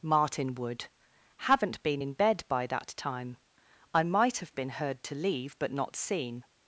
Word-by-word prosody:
Martin 150 -4 +3
would 120 -1 -5 0.5
haven't 265 -7 +4
been 145 -2 0
in 140 0 -4
bed 215 +9 +4
by 125 -2 +1
that - - -4
time. 125 -3 -5 0.6
I 165 - +7
might 215 +9 +4
have 180 - -11
been 135 0 -3
heard 135 -4 -4
to 145 - -5
leave, 140 -5 -2
but - - -1
not 135 -1 -3
seen. 125 - -3
140 Hz, 170 wpm, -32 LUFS, 130-170 Hz, 0.6 s, I